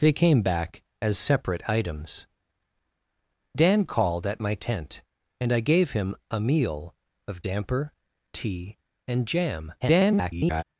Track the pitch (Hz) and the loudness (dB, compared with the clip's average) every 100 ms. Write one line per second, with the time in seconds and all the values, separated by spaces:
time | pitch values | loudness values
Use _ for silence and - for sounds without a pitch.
0 | 156 147 170 139 95 85 82 - _ _ | 2 4 4 4 4 0 -4 -10 _ _
1 | 110 101 - 131 - 87 - 110 95 76 | 0 4 4 2 0 -4 -2 -2 -2 -6
2 | 78 - - _ _ _ _ _ _ _ | -8 -10 -12 _ _ _ _ _ _ _
3 | _ _ _ _ _ 127 170 214 180 - | _ _ _ _ _ 2 4 4 2 0
4 | 92 85 95 107 104 107 - 104 76 - | 0 0 -4 -2 -4 -2 -2 -4 -6 -10
5 | _ _ _ _ 123 120 113 170 175 107 | _ _ _ _ 0 0 2 2 2 0
6 | 95 - _ 107 110 156 104 76 80 _ | -2 -6 _ -2 0 2 0 -4 -10 _
7 | _ _ - 90 95 101 104 127 151 _ | _ _ -12 -8 -4 -4 -4 -4 -4 _
8 | _ _ _ - 113 90 90 - _ _ | _ _ _ -6 -4 -6 -10 -16 _ _
9 | - 123 117 175 175 82 78 - 127 170 | -4 -4 -2 -2 -2 -4 -10 -6 2 4
10 | 196 202 - 85 170 160 - | 4 2 -2 -2 -2 -2 -6